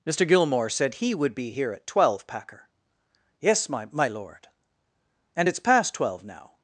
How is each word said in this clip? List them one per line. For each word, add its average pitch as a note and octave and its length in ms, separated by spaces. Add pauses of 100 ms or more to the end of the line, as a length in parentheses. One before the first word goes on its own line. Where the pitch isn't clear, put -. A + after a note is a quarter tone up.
"Mister D#3+ 200
Gilmore D3+ 440
said C3+ 260
he A#3+ 180
would C#3+ 220
be A#2+ 160
here A#2+ 240
at - 120
twelve, C3 400
Packer?" - 440 (720)
"Yes, G#3 260
my A#2+ 240
my D3 160
lord." G#2 400 (880)
"And F3 140
it's F3 140
past A#3+ 340
twelve F#2+ 300
now?" F#2 260 (120)